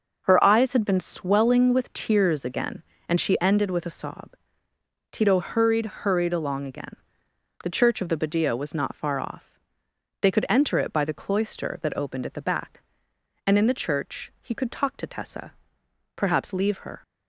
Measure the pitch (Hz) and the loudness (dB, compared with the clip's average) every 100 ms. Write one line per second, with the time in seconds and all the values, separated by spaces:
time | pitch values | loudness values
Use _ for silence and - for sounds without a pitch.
0 | _ _ - 185 - 220 254 247 208 190 | _ _ 4 6 8 6 4 2 2 0
1 | - - 180 202 233 247 247 247 - - | -2 -8 2 4 6 4 4 2 -2 -10
2 | - 208 190 151 127 127 - 160 _ _ | 0 2 4 0 -2 -4 -6 -8 _ _
3 | - 175 - 185 185 202 202 175 170 - | -2 0 2 2 4 2 2 -2 -4 -10
4 | 147 - - _ _ _ _ _ _ _ | -12 -12 -18 _ _ _ _ _ _ _
5 | _ - 202 190 - 226 226 226 214 - | _ 0 2 2 0 0 2 0 -2 -4
6 | 202 175 175 170 147 139 139 - - - | -2 0 0 -2 -2 -4 -6 -10 -14 -16
7 | _ _ _ _ _ _ - - 240 - | _ _ _ _ _ _ -6 2 2 2
8 | 175 160 156 165 156 123 147 160 139 - | -4 -2 -2 0 0 -2 -4 -4 -4 -4
9 | 151 139 - - _ _ _ _ _ _ | -4 -2 -4 -10 _ _ _ _ _ _
10 | _ _ 196 208 - 233 294 160 - 151 | _ _ 2 2 2 2 2 0 0 0
11 | 147 156 - 202 220 - - - 151 - | -2 -4 -4 -2 -2 -6 -8 -4 -4 -4
12 | 147 131 131 - 185 165 - _ _ _ | -6 -6 -6 -6 -4 -4 -6 _ _ _
13 | _ _ _ _ - 202 220 262 - 143 | _ _ _ _ 2 4 2 0 -2 -2
14 | - - - _ - 233 240 - 269 - | -4 -12 -14 _ -10 -4 -4 -2 -4 -4
15 | 165 - - - - _ _ _ _ _ | -10 -8 -8 -10 -12 _ _ _ _ _
16 | _ - 190 160 - 185 202 196 135 - | _ -4 0 0 0 -2 -2 -2 -10 -14
17 | _ _ | _ _